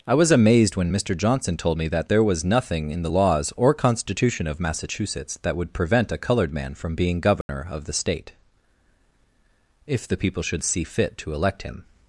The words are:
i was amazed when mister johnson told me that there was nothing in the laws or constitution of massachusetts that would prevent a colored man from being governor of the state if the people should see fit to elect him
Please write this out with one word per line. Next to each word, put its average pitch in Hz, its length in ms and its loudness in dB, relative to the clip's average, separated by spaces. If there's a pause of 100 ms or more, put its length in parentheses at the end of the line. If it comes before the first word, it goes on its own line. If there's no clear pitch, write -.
i 120 80 2
was 160 160 4
amazed 113 440 6
when 87 180 0
mister 98 220 -2
johnson 98 440 0
told 82 200 0
me 80 120 0
that 80 220 -2
there 107 140 4
was 90 220 0
nothing 85 460 0
in 85 100 -4
the 82 100 -4
laws 85 460 2
or 131 180 4
constitution 117 720 0
of 76 140 -4
massachusetts - 840 -6
that - 120 -2
would 87 180 -6
prevent 98 380 0
a 80 60 -4
colored 95 360 0
man 69 220 -8
from 82 220 -6
being 87 240 0
governor 76 500 0
of 73 140 -8
the - 80 -10
state - 400 -4 (1500)
if 139 220 -4
the 95 80 0
people 87 260 -2
should 85 220 -6
see - 180 -2
fit - 360 -2
to 78 140 -8
elect 82 300 -2
him - 220 -12 (240)